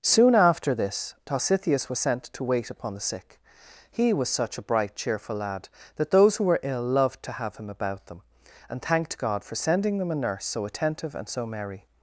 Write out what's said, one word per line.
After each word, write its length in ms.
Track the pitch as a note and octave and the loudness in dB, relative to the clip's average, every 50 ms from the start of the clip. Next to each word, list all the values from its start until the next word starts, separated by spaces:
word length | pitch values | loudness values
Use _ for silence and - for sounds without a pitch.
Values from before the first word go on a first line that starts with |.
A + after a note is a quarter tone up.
| - | 2
Soon 300 | - - A3 A#3+ B3+ B3 | 4 6 6 6 8 8
after 400 | A3 F3+ F3 D#3+ - - C#3+ B2+ | 8 6 6 4 2 0 -2 0
this, 400 | G#2+ G#2 F#2+ - - - - - _ _ | 0 -2 -2 -2 -6 -8 -10 -14 _ _
Dositheus 640 | - C#3+ B2+ - - F#3+ F#3+ - - C#3+ C3 - | -4 -4 -2 2 2 0 0 2 0 0 0 0
was 120 | - B2+ | -4 -6
sent 260 | - - D3 B2 B2 | -2 0 0 -2 -2
to 220 | - - - - C#3 | -4 -14 -10 -6 -2
wait 260 | A#2+ B2+ B2 A2+ - | 0 0 0 0 -6
upon 240 | - - - A2 G2 | -12 -8 -8 -8 -6
the 60 | G2+ | -6
sick. 400 | - - A2+ F#2+ - _ - _ _ _ - - - - - - - _ | -6 -6 -6 -8 -10 _ -20 _ _ _ -20 -20 -20 -20 -20 -20 -20 _
He 220 | _ - A#3+ A#3+ | _ 0 2 2
was 160 | G#3+ D3 B2+ - | 2 2 0 -2
such 280 | - - A#2+ G#2+ - | 0 -2 -2 -4 -4
a 60 | - | -12
bright, 320 | G#2 - A#2 A2 G#2+ G2 _ | -2 0 2 2 2 0 _
cheerful 400 | - - C3 A2 G2+ - - A2 | -6 -2 -2 -2 -2 -4 -6 -6
lad 320 | G#2 G#2 G2+ G2 F#2+ - - _ - - - _ | -4 -4 -4 -6 -8 -10 -14 _ -20 -20 -20 _
that 140 | - D3+ - | -4 -2 4
those 260 | - F#3+ G3 G#3+ G3+ | 8 8 8 8 6
who 80 | - G#3 | 2 2
were 160 | F#3 E3+ - | 2 2 2
ill 200 | - C#3 C3+ A#2+ | 0 -2 -2 -2
loved 380 | B2 B2 B2+ C#3 C3+ B2+ - _ | -2 2 2 4 2 2 0 _
to 100 | - - | -12 -12
have 240 | A#2 - A#2+ G#2+ - | -8 -6 -6 -8 -8
him 120 | - A2 G#2 | -8 -12 -12
about 380 | G2+ _ G#2+ G2 G2 F#2+ _ | -6 _ -4 -4 -4 -6 _
them, 140 | - F2 F2+ _ _ _ _ _ - - - - - | -16 -16 -16 _ _ _ _ _ -20 -20 -20 -12 -10
and 120 | - B2+ | -10 -10
thanked 360 | - - E3 E3 E3 - - | -2 0 0 0 0 -4 -6
God 260 | - - A2+ G#2 G2+ | -4 -2 -2 -2 -2
for 140 | - - - | -4 -6 -10
sending 420 | - - D#3+ E3+ G3 G3+ G#3+ G3+ G3 | -4 0 0 0 2 0 -2 -2 -2
them 120 | F#3 E3+ | -2 -2
a 20 | D#3+ | -2
nurse 300 | D3 C3 A2 F#2+ G2 - | 0 0 -2 -2 -4 -6
so 200 | - - A#2+ G2+ | -6 -4 -4 -4
attentive 520 | G#2 - - D#3+ D#3 D#3 - - D3+ C#3+ | -4 -4 -2 -2 -2 -2 -4 -8 -8 -8
and 120 | - - - | -8 -10 -6
so 160 | - B2+ A#2 | -6 -6 -6
merry. 400 | A2+ A2 G#2+ G#2 G2+ G2 F#2+ _ _ _ _ | -6 -6 -8 -8 -8 -10 -12 _ _ _ _